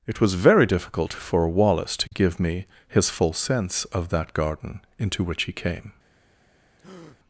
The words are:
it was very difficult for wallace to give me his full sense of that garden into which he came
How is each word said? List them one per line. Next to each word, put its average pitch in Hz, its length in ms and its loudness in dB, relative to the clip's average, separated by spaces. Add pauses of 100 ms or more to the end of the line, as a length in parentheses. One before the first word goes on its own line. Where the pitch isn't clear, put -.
it 113 120 -6
was 104 140 4
very 135 320 6
difficult 87 480 -2
for - 340 0
wallace 87 500 2
to - 180 -6
give 90 240 2
me 87 260 -2 (220)
his - 240 2
full 82 220 0
sense - 520 -2
of 85 240 -4
that 80 240 -2
garden - 480 -4 (160)
into 101 260 -2
which 85 200 -4
he - 80 -6
came - 420 -6 (1400)